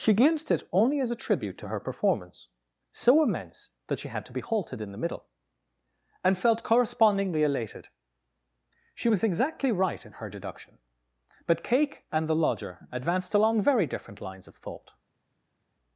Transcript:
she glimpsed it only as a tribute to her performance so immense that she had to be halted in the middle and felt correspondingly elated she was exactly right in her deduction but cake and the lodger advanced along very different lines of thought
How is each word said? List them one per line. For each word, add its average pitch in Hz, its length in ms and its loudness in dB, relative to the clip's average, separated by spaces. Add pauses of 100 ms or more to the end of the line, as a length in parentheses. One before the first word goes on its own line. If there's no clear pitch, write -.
she 220 120 4
glimpsed 294 360 2
it 165 220 2
only 254 280 2
as 240 120 -2
a 240 40 -2
tribute 117 440 -2
to 101 80 -8
her 104 120 -2
performance 127 680 -2 (440)
so 285 300 4
immense 123 540 -2 (100)
that 139 140 -2
she - 80 -10
had 113 180 -6
to - 80 -12
be 123 80 -2
halted 151 400 -4
in 101 100 -6
the 98 60 -10
middle 120 300 -6 (960)
and 185 120 4
felt 226 280 0
correspondingly 202 800 2
elated 127 460 -2 (1040)
she - 140 0
was 226 180 2
exactly 240 480 0
right 170 320 -2
in 104 80 -14
her 107 160 -8
deduction 95 480 -10 (680)
but 165 180 0
cake 285 480 0
and 160 160 0
the 156 60 2
lodger 113 580 -2
advanced 165 420 -2
along 220 260 4
very 220 260 2
different - 340 -8
lines 95 260 -8
of - 80 -16
thought - 380 -10 (1040)